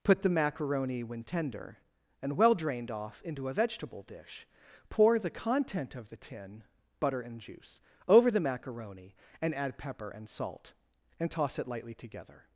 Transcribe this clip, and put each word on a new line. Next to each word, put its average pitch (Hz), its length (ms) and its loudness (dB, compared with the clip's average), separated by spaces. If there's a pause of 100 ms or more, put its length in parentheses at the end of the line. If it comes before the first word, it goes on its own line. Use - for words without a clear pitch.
Put 190 200 6
the 190 60 6
macaroni 139 720 0
when 117 200 -8
tender 151 540 -4 (440)
and 139 160 -2
well 226 180 6
drained 127 360 -2
off 107 320 -6
into 139 240 -6
a 131 60 -4
vegetable 147 500 -4
dish, - 440 -16 (420)
pour 220 300 6
the 190 100 -2
content 226 680 -2
of 117 140 -10
the 110 80 -14
tin, 104 460 -12 (360)
butter 131 220 2
and 117 180 -10
juice, - 420 -16 (260)
over 240 240 10
the 208 80 4
macaroni 117 760 -4 (260)
and 160 140 0
add 139 220 -4
pepper 127 320 -8
and 110 200 -12
salt, - 440 -8 (460)
and 165 100 0
toss 147 300 -2
it 131 80 -4
lightly 117 260 -6
together. - 520 -14 (100)